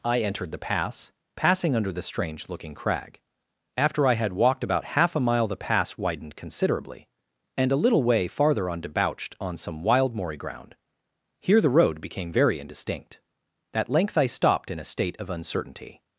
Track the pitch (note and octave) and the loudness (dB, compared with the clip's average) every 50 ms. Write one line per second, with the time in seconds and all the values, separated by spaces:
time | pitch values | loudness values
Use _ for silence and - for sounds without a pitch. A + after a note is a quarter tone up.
0 | - A#2+ A#2+ B2+ A2 G2+ G2 - F#2 E2 E2 E2 - - G2+ F2 E2+ G2 - - | 0 0 0 0 0 -2 -2 -4 -6 -6 -8 -10 -4 -2 0 0 0 -2 -2 -4
1 | - - _ _ _ _ _ - - E3 F#3 - - D#3+ C3 A2+ G#2 G2 F2 F2+ | -6 -6 _ _ _ _ _ 0 2 2 2 4 2 0 2 2 0 0 -2 -4
2 | F2+ - - - F#2 D#2+ D#2 D#2 - - F2+ E2 - D#2 D2+ - - G#2+ F#2 C#2 | -6 -4 -4 -4 -4 -4 -6 -10 -8 -10 -10 -8 -8 -12 -12 -4 -2 0 0 0
3 | - - - _ _ _ _ _ _ _ _ _ _ _ _ - C#3 D3+ - - | -4 -12 -20 _ _ _ _ _ _ _ _ _ _ _ _ 0 0 0 2 2
4 | C#3+ C3 A#2+ A2 A#2 G2 F2+ F2+ A2+ B2+ C3 - B2 F#2+ F#2 E2 - - - C#3+ | 4 4 4 2 0 -2 2 4 4 4 4 2 -2 0 0 -2 -2 0 2 2
5 | E3 E3+ - D#3 B2+ A#2+ A#2+ A#2+ A#2 G2+ G2+ - - - A2+ G2+ F2+ - - - | 2 2 2 0 0 2 2 2 0 0 -2 -6 -2 0 0 0 0 -2 -4 -4
6 | G2 F2 E2+ D#2+ D#2 D#2 - - - E2+ - - F#3+ E3+ A#2 D#2 - - C2 - | -2 -2 -2 -4 -8 -12 -12 -12 -10 -10 -4 -2 0 0 0 -2 -4 -10 -14 -16
7 | - _ _ _ _ _ _ _ _ _ _ - C3 B2+ C#3 C#3+ F#3 B3+ A#3+ D#3+ | -16 _ _ _ _ _ _ _ _ _ _ -2 0 2 2 2 4 4 4 4
8 | B2 A#2+ A#2 G#2 F#2 F2+ - - D3 D#3 C#3+ A2 F#2 F2+ F2 E2+ D#2+ D#2 D2+ G2+ | 4 4 4 2 2 -2 0 2 2 2 4 2 0 -2 -2 -4 -6 -4 0 0
9 | G2 E2+ C#2+ - - - - _ G2 F#2 E2+ D#2 - - E2 D#2 E2 G2+ A#2+ C3 | 0 0 0 -4 -12 -14 -10 _ -6 -4 -4 -4 -6 -6 -6 -2 2 2 4 4
10 | C3+ B2+ A#2 G#2 F#2 E2+ D2+ D2 - D2 B1 A#1+ - - - _ _ _ _ _ | 2 0 -2 -4 -4 -4 -6 -6 -8 -10 -10 -10 -16 -18 -20 _ _ _ _ _
11 | _ _ _ _ _ _ _ _ - - G3+ A3 F3+ C3+ B2 D#3 D#3 F2+ D#2 D#2 | _ _ _ _ _ _ _ _ 2 4 4 6 6 6 6 6 4 4 2 -2
12 | E2 E2+ - F#2+ F2+ E2+ D#2+ A#2 C#3+ C3 F2 D2 C#2 C#2 C2+ - - - F2+ D2+ | -10 -10 -8 -6 -6 0 2 4 4 4 2 -2 -6 -10 -10 -8 -6 -4 -6 -6
13 | - _ - _ _ _ _ _ _ _ _ _ _ _ - A2+ G#2 - C3 D#3+ | -8 _ -20 _ _ _ _ _ _ _ _ _ _ _ -4 -4 -2 2 2 2
14 | G3 G#3 - E3+ C3+ B2 - - - D3 F#2+ D2+ - - F#2 D#2+ D#2 - - - | 2 2 2 2 2 2 2 2 4 4 4 2 -2 -6 -8 -6 -4 -4 -2 -2
15 | G#2 F2+ E2+ - G2+ F2+ F2+ E2+ E2 - - - - - - - - - - _ | -2 -2 -2 -6 -6 -6 -4 -6 -4 -4 -4 -4 -4 -4 -12 -14 -16 -16 -16 _
16 | _ _ _ | _ _ _